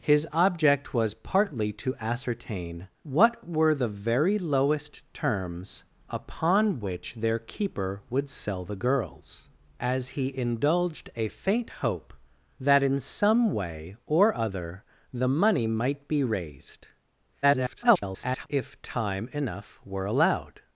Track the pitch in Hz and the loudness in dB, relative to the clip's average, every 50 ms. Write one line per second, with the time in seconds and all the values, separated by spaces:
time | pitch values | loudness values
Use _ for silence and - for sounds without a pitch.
0 | - - 147 147 151 - - 160 175 196 180 165 160 143 143 135 - - - 120 | 6 4 4 4 4 0 2 2 2 2 2 4 4 4 4 2 -2 -2 0 0
1 | 113 107 - _ - - - - 107 101 - 117 107 107 104 - - 127 - - | 0 0 -2 _ -10 0 2 2 2 2 0 -2 -2 -2 -2 -4 -4 -4 -4 -2
2 | 110 110 120 117 - 127 117 - - - 110 92 87 85 85 85 90 - _ _ | -4 -4 -4 -2 -2 -4 -6 -6 -6 -6 -4 -4 -4 -6 -8 -10 -12 -14 _ _
3 | _ 151 127 151 208 240 - - - 165 170 156 160 156 156 135 127 110 104 101 | _ -4 4 4 4 4 2 -4 -10 -4 0 2 4 2 4 2 0 -2 -2 -4
4 | 101 113 117 127 156 190 208 208 180 160 143 135 135 143 151 147 - - - - | -2 0 2 2 2 2 0 0 -2 0 2 2 2 2 0 -2 -4 -12 -14 -16
5 | _ _ _ - - 143 110 98 92 87 87 87 92 - - - - _ _ _ | _ _ _ -4 -2 0 0 0 -2 -4 -6 -8 -8 -10 -12 -14 -14 _ _ _
6 | - - - 117 - - - - 160 165 185 208 214 214 170 120 101 95 90 87 | -10 -8 -8 -8 -6 -8 -8 -2 0 2 2 2 2 0 -2 -2 -2 -4 -4 -4
7 | - - - 113 107 113 113 117 - - - - 208 - - 101 95 95 98 101 | -8 -10 -6 -2 0 0 0 0 -4 -10 -6 -4 -4 -4 -2 -2 -2 -2 -4 -6
8 | - - 120 135 147 135 - - - 107 95 92 92 90 104 95 107 123 139 131 | -8 -2 -2 -2 -2 -2 -6 -4 -2 -4 -4 -4 -4 -6 -6 -2 0 0 0 0
9 | 98 76 69 - - - - - - - - _ - - - - 120 123 131 131 | 0 -4 -8 -14 -14 -14 -14 -14 -18 -20 -20 _ -20 -20 -10 -4 -2 -2 -2 -2
10 | 127 - - 147 131 135 131 135 123 120 120 113 135 143 170 175 175 180 156 - | -4 -4 -4 -4 -4 -2 -2 -2 -2 -2 0 2 2 2 2 2 0 -2 -4 -8
11 | - - - 117 113 104 - - - 190 208 240 233 - - - - 120 95 85 | -14 -12 -4 -4 -4 -4 -4 -4 -2 0 0 0 -2 -6 -8 -2 -2 -2 -2 -2
12 | - _ - - - - _ _ _ _ _ _ 127 139 139 139 139 135 139 139 | -8 _ -20 -20 -20 -20 _ _ _ _ _ _ 4 4 6 6 6 4 2 0
13 | - - - - 208 208 226 240 240 214 135 104 92 85 82 78 78 87 101 - | 0 -2 0 2 2 4 4 4 2 2 2 0 -2 -4 -6 -8 -10 -10 -12 -14
14 | _ - 151 165 196 226 - 123 113 107 95 92 85 82 90 92 _ _ _ _ | _ 0 4 4 4 4 4 0 -2 -2 -2 -4 -4 -4 -8 -10 _ _ _ _
15 | _ _ - 120 127 127 135 151 190 220 196 139 113 110 113 110 120 135 143 139 | _ _ -2 0 0 2 2 4 4 4 4 2 2 0 0 0 0 0 -2 -4
16 | _ - 156 147 139 117 110 95 85 76 71 69 - - - - - - _ _ | _ -2 0 0 2 2 0 0 -2 -4 -10 -14 -16 -16 -16 -18 -20 -20 _ _
17 | _ _ _ _ _ _ _ _ - 143 143 131 131 - - - - 240 214 - | _ _ _ _ _ _ _ _ 2 4 4 4 0 -4 -6 2 4 4 4 4
18 | - 95 95 - - 127 131 - - - 147 139 127 - - - - - - 123 | 2 -4 -6 -2 -2 -2 -2 -2 -4 -2 -2 -2 -2 -2 -14 -16 -14 -4 -2 -2
19 | 110 101 95 95 107 123 - 147 147 104 87 98 101 - - - - 98 95 95 | 0 0 0 -2 -4 -4 -2 -2 -2 -2 -4 -6 -8 -12 -20 -20 -10 -6 -4 -2
20 | 95 98 113 135 160 185 143 85 - - - - _ _ _ | -2 0 2 4 4 4 2 0 -4 -10 -18 -20 _ _ _